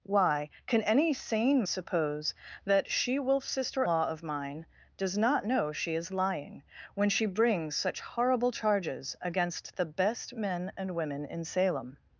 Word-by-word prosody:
Why, 180 -7 +2 0.2
can 230 -4 +3
any 280 +10 +4
sane 250 +1 +2
suppose 160 -5 -1 0.3
that 195 0 +3
she 260 +3 +2
wolf 270 0 +2
sister 265 0 -1
law 165 -1 +2
of 160 0 -6
mine 150 0 -5 0.3
does 195 +1 -1
not 235 +2 +3
know 225 -11 +1
she 160 +2 -2
is 170 +3 -4
lying, 190 -7 -2 0.3
when 205 0 +2
she 215 +2 +3
brings 195 -7 +1
such 185 - -1
horrible 245 0 +1
charges 200 - -1
against 175 0 -2
the 180 - +1
best 200 +10 -1
men 190 -4 -3
and 190 -2 -5
women 150 -3 -3
in 165 +3 -7
Salem?" 180 -7 0
190 Hz, 155 wpm, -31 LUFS, 165-225 Hz, 0.3 s, any